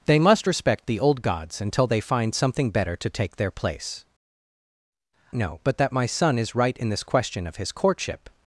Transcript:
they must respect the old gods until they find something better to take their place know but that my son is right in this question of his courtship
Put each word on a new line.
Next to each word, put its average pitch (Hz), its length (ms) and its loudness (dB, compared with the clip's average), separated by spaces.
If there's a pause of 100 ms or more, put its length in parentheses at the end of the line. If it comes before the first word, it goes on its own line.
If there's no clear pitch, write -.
they 151 140 6
must 202 280 6
respect 147 400 0
the 110 140 -2
old 139 220 2
gods 82 400 -4
until 107 260 2
they 110 140 2
find 113 320 0
something 127 380 0
better 87 260 0
to - 120 -6
take - 260 -4
their 98 160 -2
place - 540 -6 (1300)
know 90 280 -4
but 135 140 0
that 135 140 0
my 127 140 0
son 147 340 0
is 113 160 -4
right 123 220 2
in 117 120 -2
this 104 140 -2
question 104 440 -2
of 80 100 -10
his - 140 -6
courtship - 580 -2 (180)